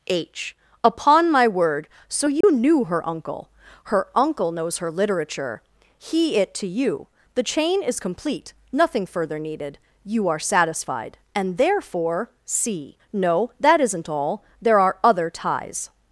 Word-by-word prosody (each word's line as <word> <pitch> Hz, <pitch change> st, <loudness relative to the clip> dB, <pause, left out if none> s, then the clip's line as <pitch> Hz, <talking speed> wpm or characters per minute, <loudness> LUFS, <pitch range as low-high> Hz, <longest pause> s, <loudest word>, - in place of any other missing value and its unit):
H. 175 Hz, -4 st, -4 dB, 0.3 s
Upon 300 Hz, +8 st, +6 dB
my 255 Hz, -4 st, +6 dB
word! 165 Hz, -7 st, 0 dB, 0.2 s
So, 290 Hz, -, +1 dB
you 325 Hz, +8 st, +5 dB
knew 280 Hz, -2 st, +4 dB
her 170 Hz, -2 st, -2 dB
uncle; 165 Hz, -1 st, -8 dB, 0.3 s
her 195 Hz, -3 st, 0 dB
uncle 265 Hz, -, +2 dB
knows 165 Hz, 0 st, -4 dB
her 170 Hz, -2 st, -5 dB
literature; 190 Hz, -3 st, -3 dB, 0.4 s
he 325 Hz, -7 st, 0 dB
it 190 Hz, -, +1 dB
to 205 Hz, -, -5 dB
you; 270 Hz, -, -3 dB, 0.3 s
the 250 Hz, 0 st, 0 dB
chain 335 Hz, +5 st, +1 dB
is 250 Hz, -, -2 dB
complete, 205 Hz, +9 st, -6 dB, 0.2 s
nothing 265 Hz, -, +1 dB
further 160 Hz, -3 st, -5 dB
needed; 155 Hz, -2 st, -9 dB, 0.2 s
you 210 Hz, -2 st, -1 dB
are 160 Hz, -2 st, 0 dB
satisfied, 160 Hz, +1 st, 0 dB, 0.2 s
and 190 Hz, -3 st, -3 dB
therefore 235 Hz, -, 0 dB, 0.2 s
C. 180 Hz, -, -2 dB, 0.2 s
No, 190 Hz, +3 st, +1 dB
that 315 Hz, +3 st, +7 dB
isn't 185 Hz, -10 st, -1 dB
all, 155 Hz, +6 st, -3 dB, 0.2 s
there 225 Hz, -3 st, +6 dB
are 190 Hz, -1 st, +4 dB
other 175 Hz, -8 st, +4 dB
ties. -, -, -4 dB
200 Hz, 145 wpm, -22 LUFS, 170-270 Hz, 0.4 s, that